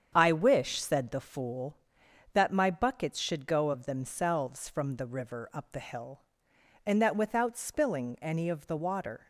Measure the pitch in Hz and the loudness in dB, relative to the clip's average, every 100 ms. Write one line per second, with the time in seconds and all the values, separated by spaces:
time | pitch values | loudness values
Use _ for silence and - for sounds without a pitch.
0 | _ 170 170 160 226 226 - - - 143 | _ 4 6 6 6 4 2 -6 0 0
1 | 120 135 - - 123 127 135 - _ _ | 0 -8 -8 -8 -6 -6 -8 -10 _ _
2 | _ - - 202 196 190 190 170 247 - | _ -20 -2 2 4 4 2 2 0 0
3 | 147 - - 160 131 156 151 135 123 131 | -6 -4 -4 -4 0 2 2 -2 -4 -6
4 | 131 - 175 165 127 135 - - 139 127 | -6 -2 0 0 -2 -8 -8 -4 -2 -4
5 | 127 127 123 120 117 151 - 135 - 120 | -4 -6 -6 -8 -8 -10 -10 -12 -10 -10
6 | 123 139 _ _ _ _ _ _ - 208 | -10 -16 _ _ _ _ _ _ 0 4
7 | 220 208 214 233 240 233 - - 285 147 | 4 2 0 0 0 -4 -6 0 0 0
8 | 123 120 156 160 170 160 - 156 170 190 | -4 -6 -4 -2 -2 -4 -4 -4 -2 -4
9 | - 113 | -6 -10